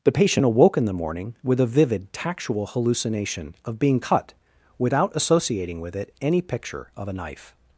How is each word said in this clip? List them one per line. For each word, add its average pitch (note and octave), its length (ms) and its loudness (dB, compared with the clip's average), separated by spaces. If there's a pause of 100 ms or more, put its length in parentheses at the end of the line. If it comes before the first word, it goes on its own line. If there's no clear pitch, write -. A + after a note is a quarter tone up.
The C#3+ 80 6
patient D3+ 360 4
awoke B2 300 6
in B2+ 80 2
the G2+ 80 -2
morning F2 500 -6
with B2+ 160 0
a C3 80 4
vivid A2+ 440 0
tactual A#2+ 540 -6
hallucination A2 880 -4 (120)
of A2+ 120 -8
being C3+ 220 2
cut - 360 0 (440)
without C3+ 360 0
associating G2 680 0
with F2 160 -8
it G2+ 240 -8
any E3 200 0
picture A#2+ 540 -10
of G2+ 140 -8
a G2 40 -8
knife. E2 400 -12 (240)